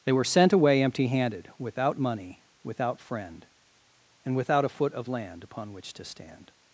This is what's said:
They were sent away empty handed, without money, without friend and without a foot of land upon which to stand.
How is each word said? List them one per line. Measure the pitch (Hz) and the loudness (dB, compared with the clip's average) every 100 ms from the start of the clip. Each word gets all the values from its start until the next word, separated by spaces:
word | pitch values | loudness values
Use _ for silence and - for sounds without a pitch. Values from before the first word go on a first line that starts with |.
They | - | 2
were | 131 | 2
sent | 123 175 185 | 4 6 6
away | 196 147 139 | 6 6 6
empty | 135 - 127 | 2 2 0
handed, | 131 123 98 - - | 2 0 -4 -14 -12
without | 123 127 135 156 | -10 -2 -2 0
money, | 127 110 90 - _ _ | -4 -4 -10 -18 _ _
without | 123 113 123 117 | -12 -4 -4 -6
friend | - 117 90 82 - _ _ _ _ _ _ _ | -10 -10 -10 -16 -20 _ _ _ _ _ _ _
and | 135 | -4
without | 131 127 147 | -4 2 0
a | 139 | 0
foot | - 143 | -2 -4
of | 123 127 | -4 -8
land | 123 98 87 | -8 -8 -16
upon | - - 104 | -16 -14 -14
which | 98 - | -14 -16
to | - | -16
stand. | - - 80 85 - _ _ | -16 -18 -20 -20 -20 _ _